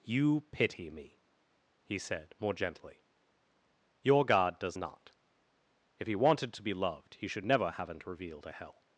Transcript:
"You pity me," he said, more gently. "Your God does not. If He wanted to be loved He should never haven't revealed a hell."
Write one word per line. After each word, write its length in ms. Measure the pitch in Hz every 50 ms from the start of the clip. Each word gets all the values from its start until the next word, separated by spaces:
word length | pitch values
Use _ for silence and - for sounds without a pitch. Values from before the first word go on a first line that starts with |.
| _
"You 380 | 113 113 135 143 147 151 151 143 _
pity 400 | - - 117 104 - - 90 78
me," 300 | 78 78 69 - _ _ _ _ _ _ _ _ _ _ _ _ _ _
he 160 | _ _ 104 92
said, 360 | - - 101 82 78 - - _
more 160 | 110 104 98
gently. 480 | 98 98 90 80 - - 76 - _ _ _ _ _ _ _ _ _ _ _ _ _ _ _ _ _ _ _ _ _
"Your 220 | _ 131 139 143 143
God 340 | 123 113 98 92 90 85 _
does 200 | 101 90 85
not. 360 | 95 90 80 - _ _ - _ _ _ _ _ _ _ _ _ _ _ _ _ _ _ _ _
If 100 | _ -
He 80 | 113 104
wanted 360 | 98 120 151 160 - 139 120 -
to 80 | -
be 120 | 104 107 98
loved 420 | 92 95 90 80 71 _ _ -
He 120 | - 107
should 180 | 95 - 110 95
never 280 | 107 135 123 98 85
haven't 340 | - - 90 85 82 78 -
revealed 400 | 92 90 82 92 85 78 73 -
a 60 | 78
hell." 320 | - - - - - _ _ _ _